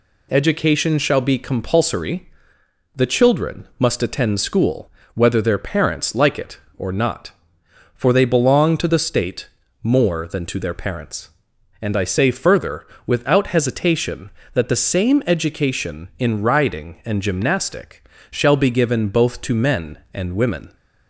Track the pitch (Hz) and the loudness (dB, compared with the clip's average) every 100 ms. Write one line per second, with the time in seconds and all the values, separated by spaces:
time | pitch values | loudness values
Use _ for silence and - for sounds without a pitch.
0 | _ _ _ 135 151 151 156 151 160 156 | _ _ _ 0 2 0 2 2 2 0
1 | - 139 127 131 - 127 - 165 156 92 | 2 0 2 -2 -2 -4 2 2 2 -2
2 | 80 180 - _ _ _ _ _ _ 131 | -4 -6 -8 _ _ _ _ _ _ -4
3 | 127 - 240 180 76 - - _ 123 - | -2 4 4 4 -4 -8 -18 _ 0 0
4 | 117 - 117 101 - 196 113 73 - _ | -4 0 0 0 0 0 0 -2 -14 _
5 | _ - 117 117 107 101 - 202 143 78 | _ 2 4 4 2 -2 -2 0 0 -2
6 | - 110 143 - - - _ - 95 95 | -8 0 0 0 -12 -16 _ -10 -6 -2
7 | 117 - - _ _ _ _ _ _ _ | -2 -4 -16 _ _ _ _ _ _ _
8 | 131 123 127 123 127 143 156 160 165 160 | 2 4 4 4 4 4 4 2 0 0
9 | - 120 90 - - _ _ _ 113 131 | 0 -2 -4 -8 -18 _ _ _ 2 4
10 | 110 82 85 92 85 98 90 85 101 85 | 4 0 -4 -6 -6 -6 -6 -6 -6 -8
11 | 71 - - _ _ _ _ _ 107 101 | -10 -14 -16 _ _ _ _ _ -4 -2
12 | 92 - 135 - 175 196 82 76 - - | -2 2 2 2 2 2 0 -10 -14 -14
13 | - 120 127 180 202 170 139 - 175 160 | -2 -2 2 0 2 -2 -2 -2 -2 0
14 | - 69 85 - - - 120 120 - 180 | -4 -8 -14 -20 -4 -2 0 -2 0 0
15 | 226 285 - 170 156 - 143 127 85 76 | 2 2 2 -2 -2 -2 -2 -2 -8 -10
16 | 85 _ 120 107 110 143 135 78 78 82 | -16 _ 0 0 2 2 0 -4 -12 -14
17 | 117 104 98 92 120 185 - 58 - - | -4 -2 -2 -2 -2 -2 -4 -10 -16 -20
18 | _ - - - 147 143 135 120 117 117 | _ -20 -14 0 2 4 2 2 0 0
19 | 107 117 120 - - 113 127 113 78 76 | 0 2 2 0 -2 0 0 0 -6 -16
20 | _ - 90 90 120 76 87 _ _ _ | _ -8 -6 0 0 -2 -10 _ _ _